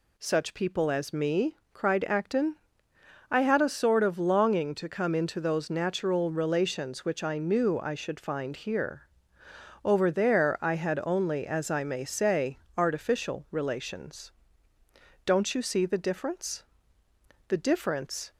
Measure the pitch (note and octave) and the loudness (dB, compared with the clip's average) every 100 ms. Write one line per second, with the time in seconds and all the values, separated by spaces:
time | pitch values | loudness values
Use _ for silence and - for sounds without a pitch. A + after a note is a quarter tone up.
0 | _ _ - E3+ - - F#3 F#3 D#3 C#3 | _ _ 0 0 0 -6 -4 0 0 0
1 | D3+ D3+ D3 E3 C#4+ _ _ - G3+ F#3+ | -2 -2 0 0 0 _ _ -2 0 0
2 | - G#3 - C4 D4+ D#4 _ _ _ _ | 0 -2 0 0 0 -4 _ _ _ _
3 | - - _ B3+ C4+ C#4 D4 - A#3 A3 | -20 -20 _ 2 4 4 2 2 2 4
4 | G#3 F3 F3 G3 A3 F#3+ D3 D3 E3 - | 2 2 2 4 4 2 0 -6 -10 -2
5 | F3+ D#3+ E3 - D#3+ D#3 D3+ D#3+ F3 - | 0 0 0 -2 0 0 -2 -2 -2 -2
6 | F#3+ F3+ E3+ D#3+ D#3+ E3+ F#3 - C3 B2+ | 0 2 0 0 2 2 2 -2 -8 -6
7 | E3 D#3+ D#3+ D#3 D#3+ A3 A#3 D3+ - D3+ | -6 -4 -4 -4 0 2 2 0 -2 -6
8 | - D#3 - C#3 C3 C#3+ - G#3+ B2+ - | -6 -6 -4 -4 -6 -8 -4 -2 -4 -8
9 | _ _ _ _ - - - - - G3+ | _ _ _ _ -20 -20 -20 -6 2 4
10 | F#3 D#3+ A3+ G#3 D3+ - E3 E3 E3 D3+ | 4 4 4 4 4 2 -2 -2 0 0
11 | - F#3 F3+ D3 - D#3+ D3+ D3+ C#3+ B2+ | 0 0 2 0 -2 -4 0 -2 -2 -4
12 | C3+ - G#3 F3 C3 C3+ _ - E3+ D3+ | -6 0 2 2 0 -4 _ 0 0 0
13 | - A#3+ - B2 - D#3 C#3+ B2 - F2+ | -2 -2 -2 -8 -6 -4 -2 -4 -6 -10
14 | - - - _ _ _ _ _ _ _ | -12 -16 -18 _ _ _ _ _ _ _
15 | - _ - F#3 G3+ B3+ - G3 F3+ G3 | -20 _ 2 2 2 -4 -2 0 0 0
16 | F#3 F#3 C4+ F4+ - - _ _ _ _ | -2 -2 -6 -6 -10 -12 _ _ _ _
17 | _ _ _ _ _ F3+ B3+ F4 - D3 | _ _ _ _ _ -2 2 0 0 -4
18 | C#3 - - | -6 -12 -12